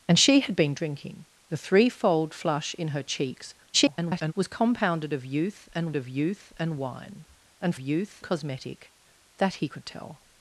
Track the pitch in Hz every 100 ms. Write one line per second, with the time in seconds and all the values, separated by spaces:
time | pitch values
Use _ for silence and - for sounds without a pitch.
0 | - 170 - 277 262 190 151 139 160 143
1 | - - - _ _ 156 - 190 240 -
2 | 208 160 156 - 165 147 - - 160 139
3 | 135 - 135 - - - _ - - -
4 | 170 175 156 196 185 - 233 233 196 165
5 | 151 147 131 143 185 - - 165 165 147
6 | 123 131 156 202 - - 165 147 131 120
7 | - - 156 _ _ _ 180 165 131 156
8 | 208 - - 170 147 131 131 - - _
9 | _ _ _ - 190 - 151 143 - -
10 | - 156 _ _